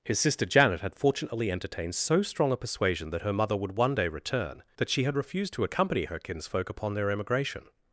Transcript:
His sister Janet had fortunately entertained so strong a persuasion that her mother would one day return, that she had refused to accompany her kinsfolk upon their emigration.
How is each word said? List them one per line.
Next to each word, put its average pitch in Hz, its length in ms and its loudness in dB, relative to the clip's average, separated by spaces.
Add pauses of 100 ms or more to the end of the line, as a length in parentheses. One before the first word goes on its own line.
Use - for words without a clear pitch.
His 107 160 0
sister 139 260 0
Janet 101 360 6
had - 140 -6
fortunately 117 560 0
entertained 87 440 -4
so 170 260 2
strong 151 300 0
a 123 60 0
persuasion 85 540 -2
that 82 100 -2
her 104 120 0
mother 104 220 2
would 98 220 -4
one 127 160 4
day 98 140 2
return, 76 560 -4 (140)
that - 120 -2
she 135 140 0
had 139 140 0
refused 180 400 -4
to 110 100 0
accompany 139 400 0
her 80 140 -6
kinsfolk 92 520 -4
upon 104 240 -4
their 101 160 0
emigration. 117 540 -2 (280)